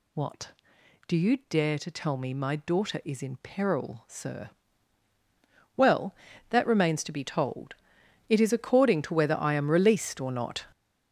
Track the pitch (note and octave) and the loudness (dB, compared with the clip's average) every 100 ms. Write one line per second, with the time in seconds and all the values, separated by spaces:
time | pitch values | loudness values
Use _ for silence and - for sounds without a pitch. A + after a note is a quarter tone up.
0 | _ D#3 C#3 - - _ _ _ _ _ | _ -6 -6 -8 -20 _ _ _ _ _
1 | - E3+ F#3+ C4 _ D#3+ D3+ D3 - - | -2 0 2 0 _ -2 0 -4 -8 -6
2 | D#3+ C3+ C3 C3+ C3+ D3+ - F3 G#3 - | -4 -4 -6 -4 -4 -4 -2 -2 -2 -8
3 | - C3+ C3 C3 - - G3 D3 B2 A#2 | -8 -8 -10 -12 -12 -4 -2 -2 -4 -12
4 | _ - C3+ B2+ - _ _ _ _ _ | _ -12 -10 -10 -14 _ _ _ _ _
5 | _ _ _ _ _ _ _ - C4 D#3+ | _ _ _ _ _ _ _ 2 4 4
6 | F#3+ _ - - _ A#3+ - G#3+ E3+ D#3 | -2 _ -20 -20 _ 0 2 2 2 0
7 | - D3+ C3 - C3 - - - _ _ | -4 -8 -4 -2 -2 -4 -14 -20 _ _
8 | _ _ _ G#3+ A3 A3+ - B3+ C4 E3 | _ _ _ 2 4 0 4 4 6 2
9 | C#3+ D#3+ D3+ D#3 D3+ D3 C#3+ E3+ G3 A3 | 2 0 2 2 0 0 2 4 4 2
10 | - - C3 B2+ A#2 - - _ _ _ | -2 -8 -6 -4 -6 -8 -14 _ _ _
11 | _ | _